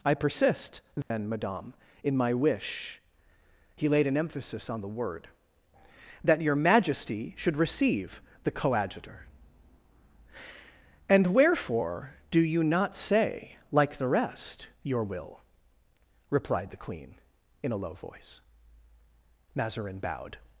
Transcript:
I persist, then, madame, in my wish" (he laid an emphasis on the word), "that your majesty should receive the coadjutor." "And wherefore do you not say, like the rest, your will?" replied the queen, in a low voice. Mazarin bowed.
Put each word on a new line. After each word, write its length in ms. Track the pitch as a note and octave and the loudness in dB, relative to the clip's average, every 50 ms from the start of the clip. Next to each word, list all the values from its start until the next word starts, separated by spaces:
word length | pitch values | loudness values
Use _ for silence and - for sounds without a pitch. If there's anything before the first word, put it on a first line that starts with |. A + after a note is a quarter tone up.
| _ | _
I 100 | C#3+ D3+ | 0 0
persist, 680 | - - C#3+ - - C4+ C4 - - - - - - _ _ _ | 2 0 -2 2 4 2 2 2 0 -6 -10 -12 -14 _ _ _
then, 340 | - - _ A2+ A2 G#2 G#2 | -10 -4 _ -4 -4 -2 -4
madame, 440 | A2+ G#2+ A2 G2+ F#2+ F2 - A#2+ - _ _ _ _ - - | -4 -4 -4 -6 -6 -8 -10 -14 -18 _ _ _ _ -6 -2
in 140 | C#3+ C3+ | 0 2
my 160 | C3 B2 A#2+ B2 | 2 2 2 2
wish" 680 | B2 C#3 D#3 A#2+ G2+ - - - - - - - - _ _ _ _ _ _ _ _ _ _ _ _ _ _ _ | 2 2 2 2 0 -4 -10 -10 -10 -12 -14 -16 -18 _ _ _ _ _ _ _ _ _ _ _ _ _ _ _
(he 120 | - D3+ | -2 0
laid 200 | D3 D3 D3 D3 | 2 4 4 4
an 100 | C#3 C3+ | 2 2
emphasis 500 | D3 E3 D#3 - C#3+ A#2+ - - G#2+ - | 0 -2 -2 -6 -10 -8 -8 -10 -8 -8
on 140 | - A#2 A2+ | -8 -8 -6
the 140 | G2 G2+ G#2+ | -6 -8 -6
word), 320 | A#2 A#2+ F#2+ E2 E2+ - - _ _ _ _ _ _ _ _ _ _ - - - - - - - - - | -4 -4 -6 -6 -10 -14 -20 _ _ _ _ _ _ _ _ _ _ -20 -20 -20 -20 -20 -20 -20 -2 2
"that 180 | E3+ D#3 D3+ | 2 4 4
your 140 | E3 D3+ C#3+ | 4 2 2
majesty 800 | C#3+ D3+ E3+ G3+ A#3+ F#3+ D#3 C3+ - - - A2+ G#2 A#2+ - - | 4 6 6 6 6 6 4 -2 -2 -4 -6 -6 -6 -6 -8 -10
should 180 | - - F3+ D3 | -2 -2 -2 2
receive 640 | C#3+ E3 D#3+ - - C#4 C4 E3 G#2 F#2 - - - - - - - _ | 2 0 0 2 0 2 2 2 0 -4 -6 -14 -18 -20 -20 -20 -4 _
the 60 | - | -4
coadjutor." 760 | - - - C#3+ B2 G#2+ G2+ F#2+ - F2+ - - - - - - - - - - _ _ - - _ _ _ _ _ _ _ _ _ - - - - - - - - - - - - - - - - _ - | -4 0 0 2 2 2 0 -2 -6 -12 -16 -18 -20 -20 -20 -20 -20 -20 -20 -20 _ _ -20 -20 _ _ _ _ _ _ _ _ _ -20 -20 -20 -20 -20 -18 -18 -20 -20 -20 -20 -20 -20 -20 -20 -20 _ 2
"And 200 | - G3 G3 F#3+ | 4 6 6 6
wherefore 880 | F3+ F3+ B3+ C#4+ E4 F4 - - - A#2+ A2+ F2+ E2 F2 - - C3+ - - - _ | 6 6 6 6 6 4 2 -2 -2 0 0 0 -2 -4 -6 -10 -14 -18 -20 -12 _
do 80 | - E3 | 4 4
you 240 | E3 D#3+ D#3+ E3 E3 | 4 4 2 2 2
not 320 | D#3 D#3+ F3+ G3 F3+ - | 2 2 2 0 -2 -4
say, 640 | - - - G3 A3 G#3 A2+ - - - - - - _ _ | -6 -2 2 2 2 2 0 -4 -8 -14 -16 -20 -20 _ _
like 260 | - D3 D3 C#3 - | 4 4 4 4 0
the 100 | - C3+ | -4 0
rest, 600 | B2 D3 G#3+ B3+ B2 - - - - - - - - - _ | 0 2 0 0 -2 -6 -10 -10 -10 -10 -12 -14 -20 -20 _
your 220 | _ C#3+ B2+ A#2+ A2 | _ -2 -2 -2 -2
will?" 380 | G2 F#2+ F2 C#2+ - - - _ _ _ _ _ _ _ _ _ _ _ _ _ _ _ _ _ _ | -2 -6 -8 -10 -12 -18 -20 _ _ _ _ _ _ _ _ _ _ _ _ _ _ _ _ _ _
replied 400 | C#3+ C3 - - B2+ F2 F#2 F#2 | -2 -2 0 0 -2 -2 -2 -8
the 120 | - - - | -14 -14 -12
queen, 300 | - F#2+ D#2 C2+ B1+ - - _ _ _ _ _ _ _ _ | -12 -12 -12 -12 -18 -20 -20 _ _ _ _ _ _ _ _
in 100 | - C3 | -4 -4
a 60 | A2+ | -4
low 160 | G2+ F#2+ E2 E2 | -4 -6 -8 -10
voice. 480 | - - - - - - - - - _ _ _ - _ - - - - _ - _ _ _ _ _ _ _ _ _ _ _ _ | -10 -14 -16 -16 -16 -16 -16 -16 -16 _ _ _ -20 _ -20 -20 -20 -20 _ -20 _ _ _ _ _ _ _ _ _ _ _ _
Mazarin 460 | C#3 A#2 A2 - A2 G#2 G2 F#2+ G2 | -4 -4 -4 -4 -6 -6 -6 -8 -6
bowed. 400 | - F2+ D#2 B1 C2+ - - - - - _ _ | -6 -6 -6 -8 -10 -16 -16 -20 -20 -20 _ _